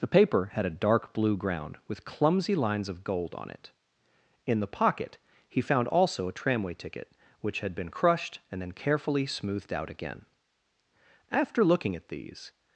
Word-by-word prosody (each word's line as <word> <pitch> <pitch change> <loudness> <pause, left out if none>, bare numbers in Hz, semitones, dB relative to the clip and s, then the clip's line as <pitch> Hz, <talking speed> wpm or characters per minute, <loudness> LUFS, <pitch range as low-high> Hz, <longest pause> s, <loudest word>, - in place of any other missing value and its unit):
The 180 - +4
paper 190 - +6
had 105 - 0
a 85 -4 -4
dark 110 +2 +3
blue 110 -2 +2
ground 90 -6 -4
with - - -8
clumsy 180 +6 +3
lines 105 - 0
of 95 -1 -8
gold 90 -5 -3
on - - -9
it. - - -17 0.8
In 115 -3 +3
the 100 -1 -4
pocket - - +1 0.3
he 130 - 0
found 125 -2 +2
also 170 - +3
a 90 - -6
tramway 110 -9 0
ticket, - - -11 0.3
which 105 -1 -2
had 100 -4 -5
been 85 -3 -6
crushed 170 - +2
and 95 -2 -6
then 90 - -8
carefully 145 - 0
smoothed 100 -6 -4
out - - -4
again. - - -9 1.0
After - - +3
looking 165 - +3
at 80 - -14
these - - -11
105 Hz, 175 wpm, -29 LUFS, 95-145 Hz, 1.0 s, paper